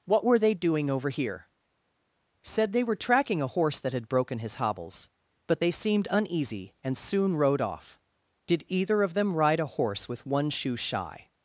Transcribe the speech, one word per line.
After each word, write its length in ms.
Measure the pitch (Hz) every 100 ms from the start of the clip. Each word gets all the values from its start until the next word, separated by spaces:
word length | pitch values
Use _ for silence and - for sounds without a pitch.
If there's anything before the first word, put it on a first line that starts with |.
"What 200 | - 202
were 140 | 233 240
they 160 | 214
doing 340 | 190 170 156 147
over 220 | 135 139
here?" 340 | 131 120 90 - _ _ _ _ _ _ _ _ _
"Said 320 | - - 214
they 100 | 233
were 140 | 233 214
tracking 440 | - 247 269 180
a 60 | 135
horse 320 | 185 156 -
that 140 | 131
had 160 | 127 113
broken 300 | 131 127 120
his 160 | 113
hobbles. 520 | - 113 101 85 - - _ _ _ -
But 140 | 165
they 100 | 175
seemed 380 | 165 214 208 190
uneasy, 640 | 202 214 170 135 104 92 _
and 140 | 131 131
soon 400 | - 196 196 160
rode 240 | 143 139
off." 380 | 107 80 - - _ _ _ _ -
"Did 180 | 170 -
either 360 | 185 190 214
of 100 | 196
them 220 | 180 202
ride 240 | 160 151 160
a 180 | 151 -
horse 320 | 117 101 -
with 160 | 123
one 240 | 131 139 147
shoe 280 | - 135 120
shy?" 520 | - 110 87 - - _